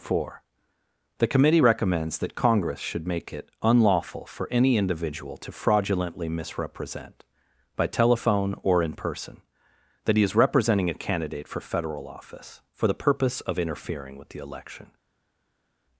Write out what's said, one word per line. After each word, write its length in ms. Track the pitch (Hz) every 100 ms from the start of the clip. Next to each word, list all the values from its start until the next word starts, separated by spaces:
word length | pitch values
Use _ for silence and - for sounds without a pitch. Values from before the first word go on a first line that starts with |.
Four, 400 | - 92 76 - _ _ _ _ _ _ _ _
The 80 | 113
committee 340 | 127 147 165
recommends 600 | 123 113 98 85 80 -
that 260 | - -
Congress 340 | 120 110 85 -
should 260 | - 85
make 280 | 82 87 -
it 180 | 76 - _
unlawful 640 | 113 120 110 90 - - -
for 200 | - 90
any 280 | 120 131 113
individual 580 | 95 82 82 73 69 71
to 120 | -
fraudulently 800 | - - 107 101 92 87 92 82
misrepresent 960 | 82 80 - 80 - - 80 - _ _ _ _ _ _
by 120 | - -
telephone 680 | - 120 117 120 101 98 98
or 180 | 98 90
in 120 | 82
person 480 | 80 87 73 - - _ _ _ _ _ _
that 100 | -
he 80 | 107
is 140 | 101 107
representing 520 | 131 139 113 101 90
a 40 |
candidate 560 | 78 - 87 78 73 -
for 100 | -
Federal 480 | - 87 80 73 69
office 540 | 69 - - - - _
for 140 | _
the 160 | 104 95
purpose 400 | - 135 127 -
of 160 | - 90
interfering 600 | 82 76 - 78 69 69
with 100 | 69
the 100 | 78
election. 520 | 71 67 - - - _ _ _ _ _ _ _ _ _ _